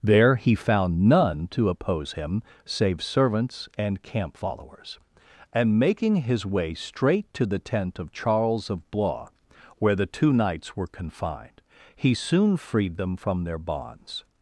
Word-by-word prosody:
There 110 +5 +8
he 120 -1 +3
found 95 -6 +1
none 85 -6 +5
to 110 -3 +1
oppose 85 -4 -3
him 85 +7 -4 0.2
save 90 -7 0
servants 125 -2 0
and 100 -2 -2
camp - - -5
followers, - - -9 0.6
and 115 -2 +3
making 205 - +3
his 120 -3 0
way 95 -5 -2
straight 145 - 0
to 125 - +1
the 100 -2 -2
tent 95 -2 -4
of 85 -5 -9
Charles 110 -2 0
of 90 -5 -7
Blois, 105 -1 -3 0.5
where 105 -1 +3
the 100 0 0
two 150 - +2
knights 100 -10 0
were 95 -3 -5
confined, 85 -4 -9 0.3
he 130 -3 +3
soon 185 - +3
freed 100 - -2
them 90 0 -4
from 90 -2 -3
their 85 -1 -5
bonds. 80 - -8
105 Hz, 155 wpm, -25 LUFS, 90-120 Hz, 0.6 s, There